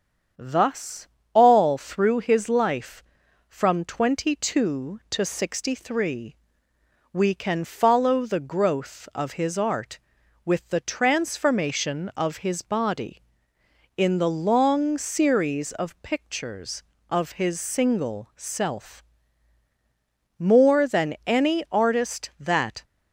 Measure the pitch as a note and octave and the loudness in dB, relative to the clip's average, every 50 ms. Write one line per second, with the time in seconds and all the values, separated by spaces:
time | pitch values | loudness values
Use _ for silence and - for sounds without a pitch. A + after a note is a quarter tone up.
0 | _ _ _ _ _ _ _ - B2+ C3 C3+ E3 G3+ C4+ - - - - - - | _ _ _ _ _ _ _ -16 -12 -2 2 2 2 2 0 -6 -14 -14 -14 -16
1 | - _ _ _ _ _ _ G#3+ A#3+ A#3+ A#3+ A3 F3 D3+ C#3+ C3+ - - - - | -18 _ _ _ _ _ _ 8 8 10 10 8 6 4 0 -2 -6 -12 -2 0
2 | G3 G#3+ A#3+ A#3+ - - A3+ A3 G#3 A3+ A#3 A#3+ A3+ F#3+ C#3+ B2+ - - - - | 2 2 2 0 2 2 2 2 2 0 0 0 2 0 -2 -4 -8 -12 -20 -20
3 | _ _ _ _ _ _ _ _ _ _ _ - - F#3+ F3 F3 E3+ - - - | _ _ _ _ _ _ _ _ _ _ _ 0 2 2 2 0 -4 -6 -2 0
4 | A#3 A#3+ C4+ - - D#4 - _ - - - D4 A#3+ E3+ C#3+ C3+ B2+ C#3+ F#3+ A3+ | 0 0 0 0 -2 -4 -4 _ -6 -2 0 0 0 0 -2 -4 -6 -8 -12 -14
5 | _ _ - - G3+ - - - G3 - - - - C4 C4 - - - A#3 A#3 | _ _ -4 -4 -4 -4 -4 -6 -6 -6 -6 -8 -6 -6 -6 -6 -8 -6 -4 -2
6 | G#3+ E3+ C3 A#2+ A#2 A2 - _ _ _ _ _ _ _ _ _ _ _ _ _ | -2 -2 -4 -6 -10 -14 -18 _ _ _ _ _ _ _ _ _ _ _ _ _
7 | _ _ - F3 G3+ G3 F#3+ _ - F3+ F3 E3 E3 - - - - A3+ A#3 A#3+ | _ _ -2 0 2 2 0 _ -2 -2 -2 -2 -4 -6 -2 2 4 4 4 4
8 | B3+ B3+ C4 C4 B3 A3 G3+ E3+ C#3 C3 D#3+ F#3 G3+ F#3 D3+ C3+ C3+ - - - | 4 2 0 0 -2 -2 -4 -4 -4 -4 -2 0 2 2 0 -2 -6 -10 -18 -20
9 | - - _ - D3 C#3 - - E3 E3 E3+ G3 G#3 A3+ F3 A2+ A#2+ _ - - | -20 -12 _ -8 -8 -6 -4 -4 -4 -4 -2 -2 -2 -2 -2 -4 -6 _ -18 -20
10 | _ _ _ _ _ _ _ _ _ F3 F3 E3+ _ _ F3+ E3+ _ - - - | _ _ _ _ _ _ _ _ _ -2 -2 -2 _ _ -4 -4 _ -4 -4 0
11 | B3+ B3+ C#4 D#4+ E4 - - - - D4 C4 G#3 D#3+ D3 C#3 - - D3+ C#3+ D3+ | 2 2 2 2 -2 -4 -6 0 0 2 2 2 -2 -2 -4 -4 -4 -4 -6 -6
12 | F3 G3 - - D#3+ D#3+ D#3 - - F#3+ F3+ F3 - _ G#3 A3 A3+ G#3+ F#3 - | -8 -8 -6 -4 -4 -4 -4 -4 -6 -6 -6 -6 -6 _ -4 -2 -2 -2 -4 -4
13 | - - - _ _ _ _ _ _ _ _ _ _ _ _ _ _ _ _ - | -8 -10 -12 _ _ _ _ _ _ _ _ _ _ _ _ _ _ _ _ 0
14 | F#3+ F#3 F#3 F3 F3 E3+ E3 D#3+ E3 G3 A3+ B3 C4 C#4 C#4 C#4+ D4 D4 D4+ C#4+ | 0 0 2 2 0 0 0 0 0 2 2 4 4 2 2 0 0 -2 -2 -4
15 | - - - - D#4 C#4+ C4 G#3+ E3+ D3 C#3+ C#3+ D3 - - - F3+ E3+ - _ | -6 -6 0 0 2 2 4 2 0 0 -2 -4 -6 -8 -6 -6 -8 -8 -8 _
16 | - - G#3 - _ _ - - - A#2+ G#2 G2 F2 - - - _ _ _ _ | -8 -6 -6 -6 _ _ -10 -10 -8 -10 -12 -12 -12 -12 -12 -12 _ _ _ _
17 | _ _ D#3+ F3 E3+ - - - F#3 F3+ E3+ E3+ - - - - B3+ B3+ A#3+ F#3+ | _ _ -2 -2 -2 -4 -4 -4 -2 -2 -2 -4 -8 -6 -2 0 2 2 2 0
18 | D3 A#2 G#2+ G#2 A2 _ _ _ - - - - G#3 E3 B2 - - - - - | -2 -4 -6 -10 -12 _ _ _ -12 -10 -4 -4 -4 -4 -4 -8 -12 -18 -20 -20
19 | _ _ _ _ _ _ _ _ _ _ _ _ _ _ _ _ _ _ _ _ | _ _ _ _ _ _ _ _ _ _ _ _ _ _ _ _ _ _ _ _
20 | _ _ _ _ _ _ _ _ E3+ F#3 A3 B3 C4 C#4 C#4+ D4 C#4+ C4 - F3 | _ _ _ _ _ _ _ _ 2 6 8 8 8 8 6 2 2 2 0 0
21 | D#3+ D3+ - - _ - A#3 B3+ C#4 D4+ E4 E4 D#4 _ F#3 G#3 A3+ A#3 A3+ A#3+ | 0 0 -4 -8 _ 0 0 2 2 2 0 -2 -4 _ 0 2 2 2 2 0
22 | A#3 - - - - - _ _ C#3+ E3+ F3 D#3+ B2+ A2 _ - _ _ _ _ | -2 -4 -8 -12 -14 -16 _ _ -4 0 0 0 0 -2 _ -14 _ _ _ _
23 | _ _ | _ _